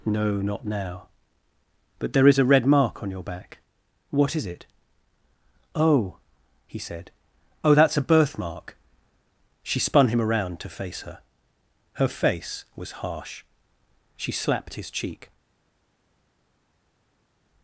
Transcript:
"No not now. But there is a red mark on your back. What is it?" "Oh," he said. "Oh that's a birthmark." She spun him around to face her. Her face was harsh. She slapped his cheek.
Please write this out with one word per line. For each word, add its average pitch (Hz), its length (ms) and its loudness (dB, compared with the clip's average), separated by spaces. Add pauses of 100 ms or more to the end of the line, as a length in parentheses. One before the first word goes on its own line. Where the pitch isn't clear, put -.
"No 107 360 0
not 101 240 -4
now. 98 420 -6 (920)
But 123 140 -4
there 135 140 8
is 135 120 8
a 131 60 4
red 131 200 4
mark 139 380 2
on 98 80 -6
your 92 120 -8
back. - 380 -12 (480)
What 139 260 0
is 131 120 -4
it?" 87 180 -10 (1080)
"Oh," 151 420 2 (480)
he - 140 -10
said. 87 320 -10 (520)
"Oh 151 120 6
that's 151 220 4
a 160 100 -4
birthmark." 104 720 0 (840)
She - 180 -6
spun 139 280 4
him 117 140 0
around 104 400 -2
to - 80 -12
face - 320 -10
her. 82 180 -14 (760)
Her 131 140 0
face - 580 -4 (100)
was - 300 -12
harsh. 82 380 -10 (760)
She - 140 -8
slapped - 420 -4
his - 160 -12
cheek. - 420 -10 (2250)